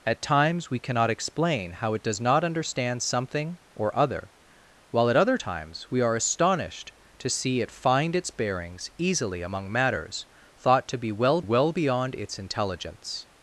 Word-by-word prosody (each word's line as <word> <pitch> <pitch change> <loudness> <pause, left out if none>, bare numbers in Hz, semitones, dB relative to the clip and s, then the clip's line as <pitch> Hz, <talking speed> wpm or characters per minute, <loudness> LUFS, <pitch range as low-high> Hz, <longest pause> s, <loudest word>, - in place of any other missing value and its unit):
At 115 +1 -1
times 155 +3 +3
we 125 - -2
cannot 115 -2 +1
explain 135 - -1
how 110 +4 -3
it 110 - -3
does 110 -2 -2
not 125 +7 +4
understand 135 -8 -1
something 150 +7 -2 0.2
or 105 0 -2
other, - - 0 0.6
while 120 0 +4
at - - +1
other 260 0 +6
times 85 - -7
we 125 0 +1
are 115 -1 +3
astonished 170 +11 +1 0.3
to - - -4
see 130 -2 +1
it - - -3
find 140 +6 +2
its 180 0 0
bearings 90 -6 -5
easily 140 - -1
among 95 +2 -7
matters 130 +1 0 0.3
thought 130 +1 +4
to 130 - -5
be 115 -2 -4
well 125 - +3
well 135 +2 +3
beyond 130 -6 0
its 105 - -7
intelligence. 95 -3 -5
125 Hz, 165 wpm, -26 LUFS, 110-150 Hz, 0.6 s, other